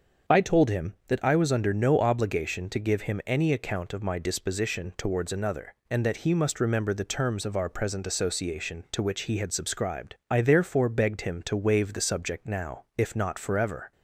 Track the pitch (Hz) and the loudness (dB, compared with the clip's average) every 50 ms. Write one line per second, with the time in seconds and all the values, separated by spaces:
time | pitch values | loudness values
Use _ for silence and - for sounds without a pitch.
0 | _ _ _ _ _ _ 156 143 190 - - 165 156 117 101 92 80 95 - _ | _ _ _ _ _ _ 4 4 4 6 6 6 6 6 2 -2 -2 -6 -8 _
1 | _ - 123 - - 131 151 165 170 143 135 117 107 101 101 104 117 131 151 - | _ -4 -2 0 2 2 4 4 4 2 2 2 2 2 2 2 4 4 4 4
2 | 110 117 120 120 113 101 98 85 78 - - 92 90 92 - 110 107 110 107 101 | 4 2 2 2 0 0 0 -2 -2 -2 -6 -6 -6 -4 -4 -2 0 0 0 0
3 | - - 104 101 - - 127 135 160 160 143 120 - - 107 92 87 - - 98 | 0 -4 -4 -4 -4 -2 0 2 2 2 2 0 -2 -4 -4 -4 -4 -6 -8 -4
4 | 101 98 90 87 82 92 87 - _ 95 92 101 110 110 - - 85 90 - - | -2 -2 -2 -2 -2 -2 -4 -2 _ -4 -2 -2 -2 -2 -2 -6 -6 -8 -10 -4
5 | - 101 92 90 87 87 95 98 104 104 92 67 - - _ _ _ _ 123 120 | -4 -2 0 0 -2 -4 -4 -4 -2 -4 -4 -6 -10 -14 _ _ _ _ -2 0
6 | 113 113 110 - - 160 175 170 156 143 - - 123 113 117 113 107 107 101 104 | 0 0 -2 0 0 2 2 2 2 0 0 0 0 2 2 0 0 0 -2 -2
7 | 98 - - - 131 127 110 101 - 107 98 98 92 85 - - 110 101 104 95 | -4 -6 -2 -2 0 0 0 -2 -4 -2 -2 -2 -2 -2 -2 -2 -2 -2 -2 -4
8 | 92 92 - - 98 90 - - 95 85 78 78 - - 82 82 - _ - - | -4 -4 -2 0 0 0 0 -2 -4 -4 -4 -4 -6 -8 -8 -10 -10 _ -4 -2
9 | 104 98 95 - - - 113 101 104 87 - - 82 - - - 113 92 80 65 | 0 0 -2 -2 -2 -2 -2 -2 -2 -2 -4 -4 -4 -6 -4 -2 -4 -4 -4 -6
10 | 58 - - _ _ _ 123 120 117 135 147 170 180 - - 139 127 117 113 117 | -10 -12 -20 _ _ _ 0 2 6 6 6 6 4 2 2 2 2 2 2 2
11 | 110 110 107 - - 98 87 87 - - 107 104 98 107 107 107 104 98 101 101 | 2 2 0 -2 -6 -6 -6 -6 -4 -4 -4 0 2 4 4 4 2 0 -2 -4
12 | - - 104 90 85 - 85 - _ 110 104 95 85 76 62 - _ _ _ - | -2 -2 -2 -2 -4 -6 -6 -6 _ -6 -6 -6 -6 -8 -10 -12 _ _ _ -2
13 | 110 - - 110 101 92 78 - - - 98 101 117 107 85 64 - - _ _ | -2 0 0 -2 -2 -2 -2 -6 -2 0 2 2 2 0 -2 -8 -12 -16 _ _